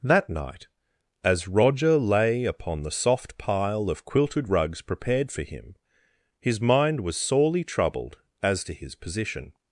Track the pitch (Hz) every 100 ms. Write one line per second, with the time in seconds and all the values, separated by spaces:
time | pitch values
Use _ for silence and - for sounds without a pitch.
0 | 127 185 - 78 67 - - _ _ _
1 | _ _ 92 90 87 98 123 135 160 156
2 | 107 101 113 120 117 - - 78 76 -
3 | 117 127 - - - 98 101 107 101 78
4 | - 143 143 151 113 92 80 82 - -
5 | - 127 143 - 71 62 55 - _ _
6 | _ _ _ _ 127 110 117 131 151 151
7 | 90 80 - 131 156 175 165 - 82 64
8 | 62 - _ _ 98 95 - 80 69 -
9 | 90 95 107 - 65 _ _